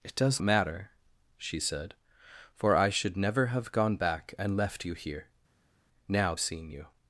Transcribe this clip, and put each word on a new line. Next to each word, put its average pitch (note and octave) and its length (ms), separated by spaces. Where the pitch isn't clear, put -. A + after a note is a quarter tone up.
"It - 120
does C3+ 260
matter," G2 500
she - 220
said, - 360
"for G2+ 220
I G2 120
should G2 280
never G#2+ 300
have A#2+ 260
gone G#2+ 240
back D#2+ 420
and G2 160
left G2+ 300
you F2 80
here, D2+ 340
now G2 300
seen D#2+ 320
you." D2+ 160